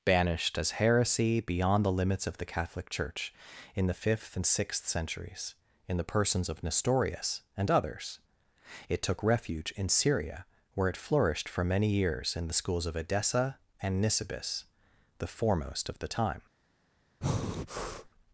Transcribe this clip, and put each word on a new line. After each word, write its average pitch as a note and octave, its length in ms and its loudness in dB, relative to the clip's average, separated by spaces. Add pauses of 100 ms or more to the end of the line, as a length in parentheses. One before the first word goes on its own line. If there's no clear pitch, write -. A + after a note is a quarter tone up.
Banished F2 540 2
as E2+ 140 0
heresy A#2 680 4
beyond F#2+ 440 4
the G2 60 4
limits F#2 340 2
of - 120 -6
the - 80 -4
Catholic - 440 -6
Church, - 440 -6 (420)
in F#2+ 100 2
the F2+ 80 2
fifth - 420 -2
and F#2 100 -2
sixth - 420 0
centuries, - 680 -6 (340)
in F#2 100 0
the E2+ 60 0
persons G2 460 2
of D#2+ 140 -6
Nestorius F#2+ 800 0 (120)
and G2 140 0
others, - 480 -2 (720)
it F2 140 0
took - 180 0
refuge G#2 540 0
in F#2+ 140 -2
Syria, - 560 2 (280)
where F#2+ 160 2
it F2+ 80 -4
flourished A2 500 2
for - 160 -2
many G2 280 2
years F#2 440 0
in E2+ 140 -4
the D#2 60 -2
schools F2 320 0
of E2 100 -4
Edessa G#2+ 600 0 (240)
and F#2+ 200 0
Nisibis, G2+ 640 -2 (540)
the - 100 -6
foremost E2+ 640 -2
of - 80 -12
the - 100 -6
time. A2 320 -2 (1900)